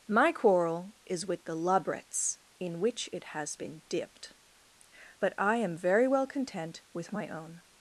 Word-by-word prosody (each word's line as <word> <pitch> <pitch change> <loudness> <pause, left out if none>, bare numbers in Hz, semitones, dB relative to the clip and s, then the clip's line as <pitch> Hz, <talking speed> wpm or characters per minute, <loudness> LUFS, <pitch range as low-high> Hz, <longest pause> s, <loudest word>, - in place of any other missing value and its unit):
My 235 +10 +7
quarrel 180 - +3
is 185 +2 -4
with 175 -2 -4
the 165 - -5
labrets 185 +4 +1 0.2
in 175 -2 -6
which 230 +4 0
it 175 - -9
has 150 0 -4
been 155 - -11
dipped. - - -6 0.9
But - - +2
I 210 +3 +4
am 195 -8 -1
very 195 +9 +5
well 270 0 +3
content 195 - -6
with 170 +3 -9
my 210 +1 -5
own. 160 +2 -12
185 Hz, 160 wpm, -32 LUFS, 165-220 Hz, 0.9 s, My